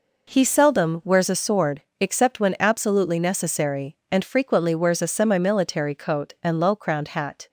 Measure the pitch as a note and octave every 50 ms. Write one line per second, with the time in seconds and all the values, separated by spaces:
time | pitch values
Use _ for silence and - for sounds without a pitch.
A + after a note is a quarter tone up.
0 | _ _ _ _ _ - - C4 C4 - - - C#4+ D4+ B3+ G#3 E3+ D#3+ E3 E3+
1 | _ F3+ F#3 F#3 F#3 - F#3 - - - G#3 G3 E3 D3 C#3+ D3 _ _ _ _
2 | G3 F#3 - - B3 B3+ _ - G#3+ F#3+ F3+ - F#3+ G#3 A3+ - - A3 G3+ G3+
3 | F#3+ D#3+ E3+ E3+ E3+ F3 G3 - - E3 - - D#3 C#3+ C#3 C#3 C#3 C3+ _ _
4 | _ _ F#3+ F#3+ - - - B3+ C#4 - B3 F3+ E3+ E3+ E3 D#3+ F3 F3 F3 -
5 | F3 E3 - - G#3+ A3 G3+ F3 F3 F#3 G#3+ G#3 F3 - - E3 D3 D3 C#3+ -
6 | - - D#3 D3 C#3+ - - _ - E3+ E3 D#3+ E3 F#3+ G#3 _ - - D#3 D3
7 | C#3+ - - E3+ D3 C#3 - _ - _